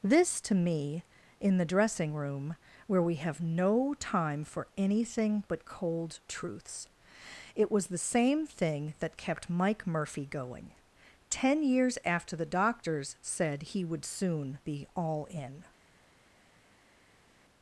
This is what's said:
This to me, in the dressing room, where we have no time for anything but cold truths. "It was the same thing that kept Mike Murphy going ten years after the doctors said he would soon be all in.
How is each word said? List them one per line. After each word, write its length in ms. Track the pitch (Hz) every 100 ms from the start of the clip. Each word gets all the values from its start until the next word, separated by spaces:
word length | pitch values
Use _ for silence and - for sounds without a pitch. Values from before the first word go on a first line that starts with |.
This 380 | 196 302 359 -
to 140 | -
me, 480 | 190 175 160 143 160 - - - _
in 180 | 202 185
the 80 |
dressing 480 | 165 185 214 - 156
room, 420 | 151 143 139 143 165 - - -
where 160 | 185
we 120 | 170
have 240 | 160 165 151
no 540 | 165 170 185 226 277 294
time 440 | - 190 156 147
for 240 | 151 170 -
anything 680 | - 196 208 226 - 214 214 -
but 160 | 165 -
cold 540 | - 175 165 165 - -
truths. 640 | - 175 104 - - - _ - - - - -
"It 160 | - 214
was 180 | 208 -
the 100 | 175
same 480 | - 240 247 294 311
thing 480 | - 170 147 151 -
that 180 | 160 -
kept 320 | - 160 -
Mike 360 | 175 190 220 -
Murphy 400 | 160 147 - 143
going 480 | 147 123 - - - _ _ - - _
ten 320 | - 262 302
years 360 | 285 254 254 - 233
after 320 | 226 - 165
the 80 | 156
doctors 720 | 180 214 240 - 156 139 -
said 420 | - - 160 143
he 220 | 156 202
would 220 | 170 160 -
soon 540 | - 185 160 135 143
be 240 | - 147 139 -
all 300 | 165 156 147
in. 400 | 170 127 143 - _ _ _ _ _ _ _ _ _ _ _ _ _ _ _ _ _ _ _